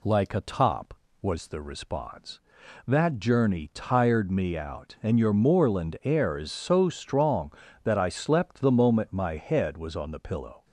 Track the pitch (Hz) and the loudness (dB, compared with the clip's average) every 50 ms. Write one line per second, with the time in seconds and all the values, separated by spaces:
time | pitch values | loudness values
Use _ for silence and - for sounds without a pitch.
0 | - 101 107 104 98 - - 101 - - - - 135 110 71 53 - _ - _ | 0 2 2 2 2 0 -4 -6 -6 -6 0 2 2 2 2 -2 -8 _ -18 _
1 | _ _ _ _ - 98 85 80 - - - 78 73 71 67 - - _ - 73 | _ _ _ _ -4 -4 -4 -4 -6 -10 -12 -10 -10 -10 -12 -12 -10 _ -8 -8
2 | 60 - - - _ - - _ _ _ _ _ - - - - - - 127 151 | -8 -10 -14 -18 _ -20 -20 _ _ _ _ _ -20 -20 -20 -14 -4 0 2 2
3 | 170 170 147 104 92 117 120 120 117 104 95 82 76 - _ - - - 131 123 | 2 0 -2 -2 0 2 2 4 4 2 0 -2 -6 -10 _ -14 -4 0 2 4
4 | 120 120 117 113 104 90 95 95 92 90 85 80 76 73 65 - - - - _ | 4 4 4 2 2 0 0 0 0 -2 -2 -4 -6 -8 -10 -12 -16 -20 -16 _
5 | - 110 117 117 113 107 104 104 113 143 175 185 160 120 101 92 82 82 - - | 0 2 4 4 4 4 4 4 4 6 6 6 4 4 2 0 -2 -4 -6 -6
6 | _ 127 151 156 127 87 73 73 78 76 - - - - 175 185 190 175 - - | _ -2 0 0 0 0 -2 -4 -8 -10 -10 -12 -2 0 2 2 2 0 -2 -6
7 | - - - 139 151 156 127 - - 73 - - - - - _ _ 113 110 101 | -8 -2 0 0 2 2 0 -2 -4 -8 -14 -20 -20 -20 -20 _ _ -2 0 0
8 | 90 90 - - - - 151 170 180 _ _ - 131 135 127 120 123 123 117 110 | 0 -2 -4 -6 -2 0 0 0 0 _ _ 0 2 2 4 4 4 4 4 2
9 | 104 - - 98 95 85 80 76 - - 160 143 95 78 73 78 80 82 80 82 | 0 -2 -4 -4 -4 -4 -4 -8 -4 -2 0 0 0 -2 -4 -8 -10 -8 -6 -8
10 | 73 78 80 - - - 95 73 64 - - - _ _ | -8 -8 -10 -12 -8 -8 -8 -8 -8 -12 -18 -20 _ _